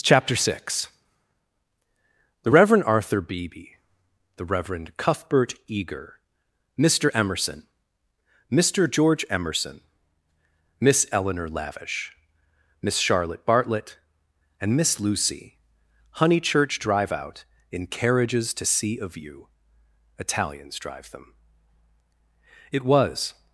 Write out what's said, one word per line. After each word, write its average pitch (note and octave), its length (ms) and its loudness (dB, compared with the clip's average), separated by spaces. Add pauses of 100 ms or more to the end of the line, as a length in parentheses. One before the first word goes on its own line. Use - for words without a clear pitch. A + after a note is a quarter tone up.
Chapter B2+ 320 4
six - 520 -4 (1500)
The - 80 0
Reverend F#3 380 6
Arthur A2 340 2
Beebe, F2 560 -10 (640)
the F2+ 80 -8
Reverend E2+ 500 -4
Cuthbert - 600 0 (120)
Eager, F2+ 540 -8 (560)
Mister D3+ 360 2
Emerson, F#2 540 -2 (800)
Mister F3 380 2
George D3+ 420 2
Emerson, E2 520 -4 (960)
Miss C3+ 320 4
Eleanor F#2+ 380 -2
Lavish, - 680 -10 (680)
Miss - 160 -2
Charlotte F2 480 0
Bartlett, A2+ 500 0 (640)
and G#2+ 160 0
Miss D#3 240 0
Lucy - 560 -4 (600)
Honeychurch E3 640 2
Drive G2+ 340 0
Out D2 320 -8 (260)
in F2+ 160 -6
Carriages A#2+ 680 0
to - 140 -6
See A2 320 -2
a G2 100 -8
View; D2 400 -16 (680)
Italians C#2+ 600 -6
Drive C2+ 320 -12
Them. C2 220 -20 (1400)
It C3+ 120 -4
was B2+ 500 2 (180)